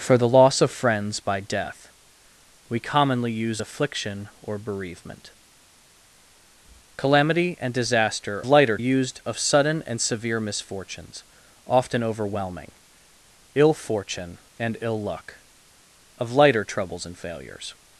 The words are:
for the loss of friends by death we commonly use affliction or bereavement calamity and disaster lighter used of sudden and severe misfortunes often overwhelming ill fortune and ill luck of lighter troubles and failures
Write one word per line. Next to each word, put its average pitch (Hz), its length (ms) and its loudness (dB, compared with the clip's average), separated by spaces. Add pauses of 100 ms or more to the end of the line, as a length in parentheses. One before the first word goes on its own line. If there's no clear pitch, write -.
for 127 160 4
the 120 100 4
loss 131 340 6
of 151 100 4
friends 104 480 0
by 98 220 -4
death 101 500 -6 (760)
we 120 100 -4
commonly 127 520 0
use 113 300 -4
affliction 104 680 -6 (120)
or 107 160 -8
bereavement 98 760 -10 (1600)
calamity 160 640 2
and 127 140 -4
disaster 110 720 0
lighter 131 320 6
used 127 500 0
of 117 120 -6
sudden 151 480 2
and 117 140 -6
severe 113 400 -2
misfortunes - 840 -10 (420)
often 127 340 2
overwhelming 101 720 -6 (840)
ill 151 180 6
fortune 95 640 -6 (200)
and 117 220 -2
ill 110 240 -4
luck 87 300 -8 (840)
of 117 140 -6
lighter 131 320 6
troubles 90 400 -6
and 87 140 -14
failures 69 560 -12 (260)